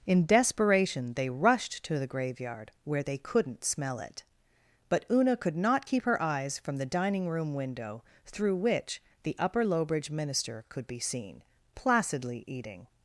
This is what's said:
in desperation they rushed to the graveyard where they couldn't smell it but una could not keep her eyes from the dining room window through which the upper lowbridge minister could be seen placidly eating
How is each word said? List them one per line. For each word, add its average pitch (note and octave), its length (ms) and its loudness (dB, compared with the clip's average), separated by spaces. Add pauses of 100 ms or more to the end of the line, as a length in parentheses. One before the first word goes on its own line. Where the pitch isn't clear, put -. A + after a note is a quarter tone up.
in F3+ 200 6
desperation F#3+ 880 4
they C3 160 -2
rushed F3 540 2
to D#3 160 -2
the C3+ 80 -2
graveyard B2 640 -6 (120)
where C#3+ 200 -2
they C#3 140 -4
couldn't C#3+ 460 -2
smell C3+ 360 -4
it - 240 -12 (640)
but - 220 2
una B3+ 260 4
could E3 200 -2
not G#3+ 300 0
keep - 200 0
her A#3 180 0
eyes C#3 360 -2
from C#3 180 -6
the C3+ 100 -2
dining F#3 420 0
room D#3+ 260 -2
window A#2+ 500 -6 (200)
through G3+ 320 0
which F#3+ 460 0 (220)
the D#3 140 -2
upper A#3 260 2
lowbridge D#3+ 460 2
minister C#3 580 -4
could B2 180 -8
be A#2+ 140 -8
seen G2 420 -6 (320)
placidly C3 720 0
eating G#2+ 400 -10 (180)